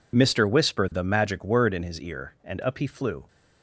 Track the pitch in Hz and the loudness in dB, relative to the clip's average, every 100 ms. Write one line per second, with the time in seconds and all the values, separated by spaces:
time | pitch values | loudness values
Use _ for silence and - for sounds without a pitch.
0 | _ 120 131 - 104 131 151 - 95 90 | _ 4 4 4 4 4 2 0 -2 -2
1 | 90 107 101 92 92 120 117 92 87 80 | 0 0 0 -2 0 2 2 0 -6 -10
2 | 85 69 69 _ - 95 131 - 135 - | -10 -10 -12 _ -12 -6 -6 -4 -8 -4
3 | 127 73 71 _ _ _ | -6 -6 -14 _ _ _